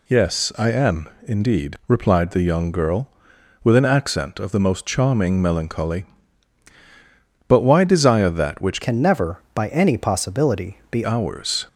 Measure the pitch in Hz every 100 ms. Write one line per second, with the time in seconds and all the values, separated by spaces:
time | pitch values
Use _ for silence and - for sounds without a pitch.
0 | _ 123 90 - - - 113 117 135 80
1 | 76 - - 104 113 98 71 - - 117
2 | - 90 85 92 87 82 85 87 80 92
3 | 139 _ _ _ _ _ 117 117 135 139
4 | - - 71 - 98 - 98 92 - -
5 | 131 120 90 92 90 82 80 - 80 85
6 | 85 _ _ _ _ _ - - - -
7 | _ _ _ _ _ 127 123 160 185 185
8 | 139 113 95 82 73 - 95 - - 117
9 | 170 190 82 - _ - 104 156 196 110
10 | - 98 - 104 147 95 92 - _ 117
11 | 110 117 87 - - - -